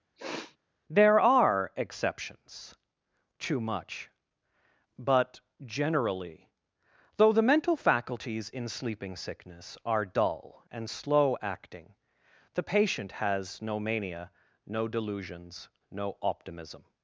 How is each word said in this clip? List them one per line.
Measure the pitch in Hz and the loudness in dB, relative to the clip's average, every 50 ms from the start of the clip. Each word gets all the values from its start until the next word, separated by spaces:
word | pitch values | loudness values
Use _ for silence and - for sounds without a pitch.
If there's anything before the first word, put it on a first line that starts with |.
| _ _ _ _ - - - - - - _ _ _ _ _ _ _ _ | _ _ _ _ -10 -8 -8 -10 -10 -14 _ _ _ _ _ _ _ _
There | 151 196 214 208 214 214 | 4 6 8 8 8 6
are | - 233 269 262 208 123 101 98 95 92 _ | 6 6 6 6 6 4 4 2 0 -2 _
exceptions; | - 120 101 - - - 95 - - - - 69 _ _ - - - - - - _ _ _ _ _ _ _ _ _ _ _ _ _ | -6 -6 -6 -4 -2 -2 -2 -2 -4 -12 -12 -12 _ _ -20 -18 -18 -18 -20 -20 _ _ _ _ _ _ _ _ _ _ _ _ _
too | - - 160 123 | -4 -2 -2 0
much | 113 110 107 87 80 - - - - - _ _ _ _ _ _ _ _ _ _ _ _ _ _ _ _ _ - | 0 -2 -2 -4 -4 -8 -14 -14 -14 -16 _ _ _ _ _ _ _ _ _ _ _ _ _ _ _ _ _ -6
but, | 123 135 135 127 127 _ - - _ _ _ _ 139 | 0 4 4 4 4 _ -6 -20 _ _ _ _ -14
generally, | 117 104 131 143 156 165 147 120 107 95 92 90 87 80 - _ _ _ _ _ _ _ _ _ _ _ _ _ _ _ | -10 -2 -2 0 2 2 2 2 0 -2 -2 -6 -10 -12 -16 _ _ _ _ _ _ _ _ _ _ _ _ _ _ _
though | - 214 220 214 | 4 6 6 6
the | 220 220 | 6 6
mental | 240 285 311 - 349 330 | 6 4 4 4 2 0
faculties | - - 170 135 120 - - 127 - - 120 110 110 107 - | 4 4 4 4 4 0 -4 -8 -6 -6 -6 -4 -6 -6 -6
in | - 131 120 | -8 -6 -6
Sleeping | 113 - - 131 120 107 - 104 95 92 | -6 -6 -4 -4 -4 -4 -4 -6 -8 -8
Sickness | - - - 87 _ - 90 87 87 87 - - - _ | -8 -8 -10 -10 _ -12 -18 -18 -16 -16 -18 -18 -8 _
are | 117 113 107 104 | 0 0 0 0
dull | 95 _ 120 107 95 82 78 - - - - _ _ | 0 _ 2 2 2 2 -4 -10 -18 -20 -20 _ _
and | - 120 113 | -10 -8 -8
slow | 107 - - - 143 147 147 147 139 123 - | -8 -10 -10 -4 2 4 4 4 4 2 -2
acting, | - 101 92 - - _ - 87 80 - _ _ _ _ _ _ _ _ _ _ _ _ _ | -4 -6 -6 -6 -10 _ -18 -18 -18 -20 _ _ _ _ _ _ _ _ _ _ _ _ _
the | - | -6
patient | - - 170 208 214 - - - 104 95 | -4 0 2 2 2 2 0 -6 -6 -10
has | - - 107 101 98 98 95 92 - - | -6 -2 0 0 0 0 -2 -6 -10 -8
no | 110 110 107 107 | -6 -4 -4 -2
mania, | 104 110 113 110 101 92 85 85 87 - _ _ _ _ _ _ _ | -2 -2 -2 -2 -4 -6 -8 -10 -12 -14 _ _ _ _ _ _ _
no | - 107 113 113 | -6 -4 -4 -4
delusions, | 110 113 117 110 104 101 101 95 87 87 87 87 87 87 - - - _ _ _ _ | -2 -2 -4 -4 -4 -6 -6 -6 -8 -12 -12 -12 -14 -16 -16 -18 -18 _ _ _ _
no | 95 101 101 101 - _ | -8 -6 -6 -6 -6 _
optimism. | - 101 90 _ - 92 85 85 80 78 - 73 _ _ _ _ | -2 -2 -2 _ -8 -12 -10 -10 -12 -12 -14 -18 _ _ _ _